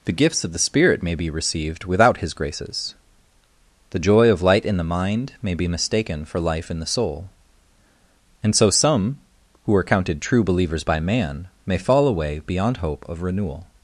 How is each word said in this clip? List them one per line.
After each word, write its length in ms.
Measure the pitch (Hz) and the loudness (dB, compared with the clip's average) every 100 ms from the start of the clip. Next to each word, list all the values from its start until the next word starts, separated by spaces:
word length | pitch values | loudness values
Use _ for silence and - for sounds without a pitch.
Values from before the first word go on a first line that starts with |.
The 60 | - | -4
gifts 320 | 82 156 - | 2 2 2
of 100 | 90 | -6
the 60 | 82 | -4
Spirit 440 | - 139 175 - | -2 2 2 2
may 120 | 87 | -2
be 140 | 82 82 | -2 -4
received 560 | 78 - 82 78 80 | -4 -4 -4 -4 -6
without 320 | 92 92 117 - | -2 4 4 4
His 160 | 82 | -6
graces. 640 | - 73 - - - - - _ _ _ _ _ _ _ _ _ | -6 -6 -6 -10 -10 -12 -14 _ _ _ _ _ _ _ _ _
The 80 | 92 | -2
joy 300 | 87 104 117 | 4 6 6
of 120 | 92 | 4
light 240 | 90 98 | 4 4
in 120 | - 92 | 2 -2
the 60 | |
mind 500 | 82 87 95 107 135 - | 0 -2 -2 -4 -6 -8
may 120 | 104 | -6
be 140 | 85 87 | -2 -2
mistaken 580 | 85 - 110 110 78 | -2 -2 -2 -2 -6
for 140 | 76 90 | -6 -4
life 320 | 82 80 - | -2 -4 -6
in 80 | 82 | -8
the 60 | |
soul. 440 | 80 - 82 73 95 _ _ _ _ _ _ _ _ _ _ _ | -4 -4 -4 -6 -14 _ _ _ _ _ _ _ _ _ _ _
And 120 | 107 | 0
so 140 | 107 107 | 4 4
some, 480 | - 147 139 101 139 _ _ _ _ | 4 2 2 0 -4 _ _ _ _
who 100 | - | 0
are 80 | 101 | 2
counted 380 | 87 104 90 76 | 4 0 0 -4
true 220 | - 123 | 0 2
believers 400 | 95 90 87 80 | 2 2 0 0
by 180 | 80 80 | -2 -2
man, 480 | 82 123 82 69 92 _ - | 0 -2 -2 -6 -14 _ -4
may 120 | 90 | -2
fall 300 | - 139 143 | 2 2 4
away 320 | 92 76 76 - | 0 -2 -4 -4
beyond 320 | 90 107 127 | -2 -2 -2
hope 260 | 80 73 - | -4 -6 -10
of 140 | 82 | -6
renewal. 480 | 90 92 92 76 87 _ | -4 -2 -4 -8 -16 _